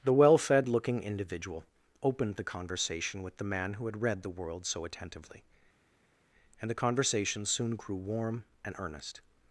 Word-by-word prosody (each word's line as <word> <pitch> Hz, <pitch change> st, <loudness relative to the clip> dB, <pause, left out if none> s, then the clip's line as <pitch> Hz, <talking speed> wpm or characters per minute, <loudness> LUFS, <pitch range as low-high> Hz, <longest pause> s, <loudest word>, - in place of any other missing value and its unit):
The 130 Hz, -, +5 dB
well 145 Hz, +4 st, +11 dB
fed 135 Hz, -2 st, +5 dB
looking 120 Hz, -1 st, +1 dB
individual 95 Hz, -5 st, -6 dB, 0.4 s
opened 125 Hz, -7 st, 0 dB
the -, -, -5 dB
conversation 90 Hz, +1 st, -3 dB
with 95 Hz, 0 st, -11 dB
the -, -, -6 dB
man 95 Hz, 0 st, -3 dB
who 115 Hz, -, -7 dB
had 110 Hz, -1 st, -6 dB
read 110 Hz, -6 st, 0 dB
the 95 Hz, -, -7 dB
World 90 Hz, 0 st, -9 dB
so -, -, -1 dB
attentively, -, -, -12 dB, 1.2 s
and 110 Hz, +1 st, -5 dB
the 115 Hz, -, -4 dB
conversation 120 Hz, -5 st, +2 dB
soon 115 Hz, +3 st, +1 dB
grew 100 Hz, -2 st, -7 dB
warm 115 Hz, +4 st, -4 dB, 0.2 s
and -, -, -8 dB
earnest. -, -, -9 dB
105 Hz, 165 wpm, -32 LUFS, 95-120 Hz, 1.2 s, well